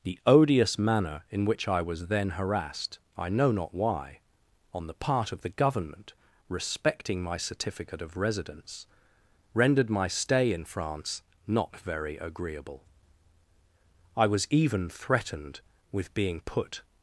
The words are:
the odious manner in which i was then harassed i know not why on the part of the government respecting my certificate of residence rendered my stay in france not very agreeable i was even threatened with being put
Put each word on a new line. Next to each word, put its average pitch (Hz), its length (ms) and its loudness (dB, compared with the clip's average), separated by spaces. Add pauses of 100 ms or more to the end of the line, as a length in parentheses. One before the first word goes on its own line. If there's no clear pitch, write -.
the 92 220 -6
odious 135 540 8
manner 104 500 0
in 101 160 0
which 110 220 0
i 92 140 2
was 85 260 -4
then 101 240 0
harassed 95 680 -4 (200)
i 87 120 -4
know 123 220 2
not 95 220 -2
why 85 460 -2 (540)
on 85 140 -6
the 80 80 -12
part 127 360 -2
of - 100 -10
the - 80 -6
government 101 680 -2 (340)
respecting - 760 -2
my 87 160 -4
certificate - 640 -8
of 82 160 -10
residence 92 680 -4 (680)
rendered 131 380 4
my 95 160 2
stay 127 460 0
in 82 120 -4
france 78 560 -8 (260)
not 104 340 -2
very 78 360 -6
agreeable 80 680 -10 (1300)
i 110 100 6
was 101 220 2
even 110 400 2
threatened 73 720 -2 (300)
with 98 240 -4
being 92 260 0
put - 400 -4 (220)